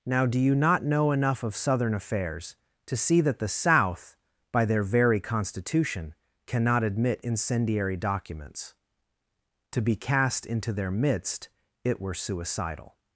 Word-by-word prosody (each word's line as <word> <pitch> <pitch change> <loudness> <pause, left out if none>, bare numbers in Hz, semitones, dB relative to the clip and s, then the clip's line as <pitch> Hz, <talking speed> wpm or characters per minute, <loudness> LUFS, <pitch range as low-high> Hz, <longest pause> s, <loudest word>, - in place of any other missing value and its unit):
Now 130 +1 +2
do 125 0 +1
you 135 +1 +4
not 160 +4 +4
know 150 0 +2
enough 135 -4 +1
of 110 -3 -4
Southern 125 -1 +1
affairs 90 -5 -5 0.3
to 130 - -3
see 170 +9 +5
that 145 -7 +1
the 110 - -3
South 95 - +2 0.4
by 120 -2 +3
their 110 -1 +1
very 120 +2 +4
Constitution 95 - -3 0.3
cannot 120 0 +2
admit 110 +3 0
incendiary 110 -4 -1
documents 85 -6 -6 1.0
to 125 - -2
be 115 0 +1
cast 135 +4 +1
into 115 -1 -3
their 95 -2 -3
midst 115 -1 -1 0.3
it 125 -5 -1
were 95 -1 -5
suicidal. 85 -4 -5
115 Hz, 140 wpm, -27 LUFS, 100-130 Hz, 1.0 s, see